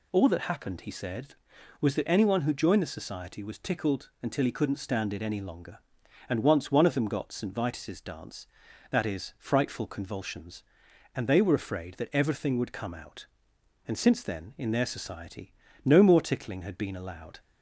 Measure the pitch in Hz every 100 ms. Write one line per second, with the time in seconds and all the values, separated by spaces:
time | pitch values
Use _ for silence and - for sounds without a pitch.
0 | _ 185 247 190 - 165 - 90 - -
1 | 92 98 139 - _ - - - 147 143
2 | 143 180 214 190 143 143 160 208 156 -
3 | - 92 90 - 104 - - 170 156 139
4 | - _ 120 - 131 - 143 139 - 117
5 | 107 101 107 104 95 85 87 95 _ _
6 | _ - - 117 131 156 - 139 170 139
7 | 107 101 - - 98 107 120 - - 90
8 | - 80 80 - - _ - - - 123
9 | 107 95 - _ - 139 143 - 110 -
10 | 92 98 - - 82 - _ _ _ _
11 | _ - 117 147 202 147 - 95 87 -
12 | 117 143 143 143 143 123 123 - 101 85
13 | 76 - - _ _ _ _ _ - 110
14 | 240 - - 82 87 - 120 113 123 -
15 | - 85 85 - 95 _ _ _ 123 156
16 | 202 170 - - - 95 92 87 101 92
17 | 92 82 80 - _ _